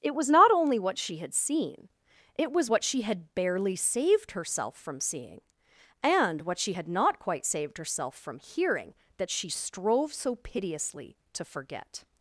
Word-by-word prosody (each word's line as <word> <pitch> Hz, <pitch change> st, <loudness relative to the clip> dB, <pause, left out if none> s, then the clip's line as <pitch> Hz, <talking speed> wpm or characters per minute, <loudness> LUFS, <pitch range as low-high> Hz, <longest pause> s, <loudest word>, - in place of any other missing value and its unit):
It 290 Hz, -, -2 dB
was 310 Hz, -2 st, 0 dB
not 375 Hz, +9 st, +11 dB
only 315 Hz, -, +4 dB
what 190 Hz, -1 st, -3 dB
she 170 Hz, -, -4 dB
had 170 Hz, -, -11 dB
seen, 310 Hz, +2 st, 0 dB, 0.5 s
it 315 Hz, -, -1 dB
was 335 Hz, -9 st, +1 dB
what 220 Hz, -2 st, +3 dB
she 260 Hz, -, +1 dB
had 185 Hz, -8 st, -6 dB
barely 185 Hz, +1 st, 0 dB
saved 365 Hz, -, +2 dB
herself -, -, -4 dB
from -, -, -11 dB
seeing, -, -, -4 dB, 0.6 s
and 170 Hz, -, +3 dB
what 180 Hz, +1 st, -5 dB
she 195 Hz, +2 st, 0 dB
had 175 Hz, -2 st, -8 dB
not 200 Hz, -, +2 dB
quite -, -, -5 dB
saved 150 Hz, +2 st, -2 dB
herself 160 Hz, -, -4 dB
from -, -, -12 dB
hearing, 350 Hz, +2 st, -2 dB, 0.2 s
that 185 Hz, -2 st, -5 dB
she 185 Hz, -, -2 dB
strove 220 Hz, -, -1 dB
so 255 Hz, -5 st, -3 dB
piteously 180 Hz, -9 st, -7 dB, 0.2 s
to -, -, -6 dB
forget. -, -, -12 dB
215 Hz, 170 wpm, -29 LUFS, -, 0.6 s, not